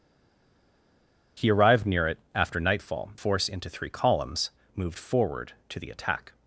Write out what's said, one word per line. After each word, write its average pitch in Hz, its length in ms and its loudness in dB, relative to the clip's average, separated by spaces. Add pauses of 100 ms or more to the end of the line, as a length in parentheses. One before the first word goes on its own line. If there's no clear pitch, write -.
(1400)
He 110 140 4
arrived 104 340 6
near 87 220 2
it 80 100 -4 (160)
after 87 240 0
nightfall, 87 560 -2
force 98 340 -2
into 92 200 -8
three - 220 -10
columns, 76 580 0 (260)
moved 87 220 -6
forward 76 560 -2 (160)
to - 100 -12
the - 120 -12
attack. - 420 -6 (140)